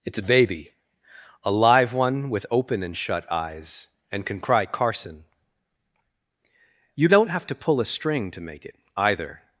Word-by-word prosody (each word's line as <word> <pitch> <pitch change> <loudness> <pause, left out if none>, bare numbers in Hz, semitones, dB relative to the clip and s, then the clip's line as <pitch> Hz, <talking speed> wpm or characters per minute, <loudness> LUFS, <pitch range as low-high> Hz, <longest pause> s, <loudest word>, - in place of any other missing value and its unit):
It's - - -8
a 110 - -4
baby! 105 - +3 0.7
A 100 - -1
live 120 +4 +6
one 130 +2 -1
with 105 -4 -4
open 120 -4 -1
and 85 -2 -8
shut - - -4
eyes, 80 -1 -5 0.2
and 100 0 -6
can 100 - -6
cry; - - +2
carson 80 -1 -3 1.7
you 155 +4 +4
don't 200 +5 +6
have 180 -3 -5
to 140 - -5
pull 145 +1 0
a 115 - 0
string 140 - -2
to 90 - -13
make 80 -3 -14
it, - - -16 0.2
either. - - -1
115 Hz, 165 wpm, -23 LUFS, 85-130 Hz, 1.7 s, live